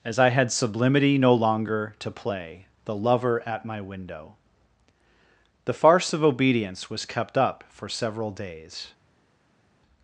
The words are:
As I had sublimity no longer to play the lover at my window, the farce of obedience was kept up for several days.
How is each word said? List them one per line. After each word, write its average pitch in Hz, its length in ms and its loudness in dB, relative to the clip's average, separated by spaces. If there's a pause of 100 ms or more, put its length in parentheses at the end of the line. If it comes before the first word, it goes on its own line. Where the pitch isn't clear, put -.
As 110 140 -4
I 127 120 6
had 123 220 2
sublimity 135 680 2
no 127 160 6
longer 110 640 0
to - 100 -8
play 92 560 -8 (200)
the 110 100 -6
lover 117 520 0
at 113 200 -8
my 107 140 -8
window, 90 520 -12 (1300)
the 123 100 -2
farce 175 360 4
of 156 120 -2
obedience 123 640 0
was 107 160 -10
kept - 320 -6
up 120 320 0
for - 180 -14
several 110 440 -6
days. 87 560 -14 (1160)